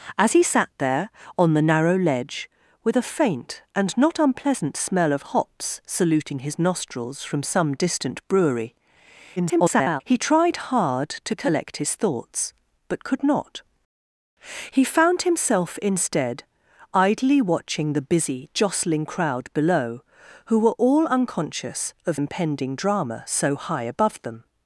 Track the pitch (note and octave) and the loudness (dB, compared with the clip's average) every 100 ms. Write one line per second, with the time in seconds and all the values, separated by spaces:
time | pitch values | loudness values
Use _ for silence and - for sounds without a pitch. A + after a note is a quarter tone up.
0 | - - G#3+ F4 F4 B3 F3+ - C3+ C3+ | -8 0 4 4 4 2 0 -2 0 0
1 | G3+ _ - - E3+ D3+ D#3 D#3 E3 F#3+ | -2 _ -10 2 4 4 4 4 4 2
2 | F3 B2+ B2+ - - _ _ _ A3 A#3+ | 2 0 -4 -12 -14 _ _ _ -2 0
3 | - - C#4 C3 - - _ - G3 - | -2 0 0 0 -8 -16 _ -2 0 2
4 | D4+ - D4 - C#4+ C4 D3 - - F#3 | 2 4 0 2 -2 0 -2 -4 -2 2
5 | D#3+ C#3+ - A#3+ - _ - - - - | 2 0 0 -2 -2 _ -10 -10 -10 0
6 | F3 D#3 - C#3+ C#3+ - F3 F3+ - B2+ | 2 2 0 -8 -6 -2 -2 -2 -8 -8
7 | A#2+ C#3+ - D3 C3+ G3 D#3 C3+ F3+ - | -10 -10 -6 -6 -2 0 0 0 -2 -2
8 | C3+ - _ F#3+ E3 A#2+ A2+ _ _ _ | -6 -8 _ 2 2 0 -6 _ _ _
9 | _ - - - F3 - E3+ A3+ G#3 D#3 | _ -20 -10 -4 0 2 4 4 2 -2
10 | - B3 - D#4 E4+ - - B3+ D#3+ B2+ | 0 0 4 2 2 -2 -2 0 2 0
11 | D3 - - G#3 - D#3 - - D3 - | -4 -8 -8 -4 0 -2 -2 -6 -6 -2
12 | G#3 A#2+ - - - _ _ _ _ - | -2 -2 -6 -8 -8 _ _ _ _ -8
13 | - C4 C#4 C#4 - - _ _ _ _ | -4 -2 0 0 -4 -18 _ _ _ _
14 | _ _ _ _ - - - - C4 - | _ _ _ _ -18 -16 -4 0 2 4
15 | E4 F4+ F4+ E4 - G3+ E3+ - G3+ F#3+ | 4 2 0 0 2 0 0 -4 -2 -2
16 | - E3 B2 B2+ _ _ _ _ - F#3+ | -2 -2 -2 -6 _ _ _ _ -2 2
17 | F#3+ G#3+ C4 C#4+ F#3+ E3 - - D3+ C#3+ | 2 2 2 4 4 0 -2 -4 -2 -2
18 | C3+ E3+ - B2+ C3 - G3+ - F3+ D3+ | 0 0 0 -6 -8 -2 -2 0 -2 -2
19 | D#3 - D#3+ B2+ C3 - D#3 F3 A#2 A#2+ | -2 -4 -2 -2 -4 0 2 2 0 -8
20 | _ _ - - - A3+ A3+ - B3 D4 | _ _ -20 -20 -2 2 2 4 4 4
21 | D#4+ B3+ B3 - D3+ - A#2+ - - _ | 2 0 0 -2 -4 -6 -10 -8 -10 _
22 | - D3+ C#3+ - E3 C#3+ C3 C3+ G3 G3+ | -4 -2 -4 -2 -2 -2 -4 -2 -2 0
23 | C3 A2+ - - C#3+ C#3+ - D#3 A#2 - | -2 -6 -6 -2 -2 -2 -4 -4 -4 0
24 | G#3+ - B2 A2+ _ _ | -2 -2 -12 -14 _ _